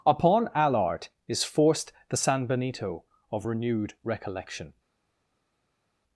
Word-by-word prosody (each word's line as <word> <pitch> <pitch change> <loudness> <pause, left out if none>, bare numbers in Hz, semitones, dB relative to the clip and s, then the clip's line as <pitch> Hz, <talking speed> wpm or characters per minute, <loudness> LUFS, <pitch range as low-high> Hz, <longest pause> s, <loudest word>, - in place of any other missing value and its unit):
Upon 170 +10 +5
Allard 150 -4 +2 0.2
is - - +1
forced 155 0 +3 0.2
the 125 - 0
San 130 0 +2
Benito 130 0 -3 0.3
of 110 +1 -4
renewed 115 -2 -2
recollection. - - -7
130 Hz, 100 wpm, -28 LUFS, 120-155 Hz, 0.3 s, Upon